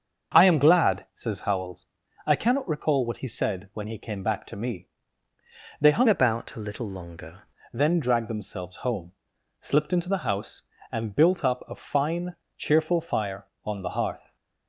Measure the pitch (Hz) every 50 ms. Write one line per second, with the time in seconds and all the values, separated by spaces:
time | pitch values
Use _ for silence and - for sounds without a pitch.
0 | _ _ _ _ _ _ - 165 185 190 165 143 131 151 180 175 135 101 92 -
1 | - _ _ - - 113 101 - - 107 98 92 92 90 90 - - _ _ _
2 | _ _ _ _ - 156 147 - - 226 254 277 - - 151 - - 156 147 139
3 | 123 117 110 - - 117 - - 139 113 98 92 95 - _ 110 104 107 113 104
4 | - - 104 98 95 110 107 - - - - 101 110 127 107 87 - _ _ _
5 | _ _ _ _ _ _ _ _ _ _ - - - - - _ 143 151 143 170
6 | 254 233 190 - 131 117 110 117 - - - 117 104 104 101 - 120 101 95 92
7 | 87 87 85 80 78 80 87 101 _ _ _ _ - - - 113 143 156 175 170
8 | 131 127 120 120 117 107 110 107 104 - - 101 90 90 - - - 127 117 95
9 | 87 87 _ _ _ _ _ _ _ _ _ _ - - - 151 - - 185 175
10 | 170 175 196 180 - 120 101 101 110 - - - _ _ _ _ - - - 117
11 | 117 107 101 - 156 175 185 - - 127 127 - - - 123 - - - - 143
12 | 139 156 170 175 175 175 - _ _ _ _ _ - - 151 160 156 - 175 170
13 | - - - 113 107 101 95 104 - _ _ _ _ 107 104 101 92 - - 117
14 | 113 98 82 - - - _ _ _ _ _ _ _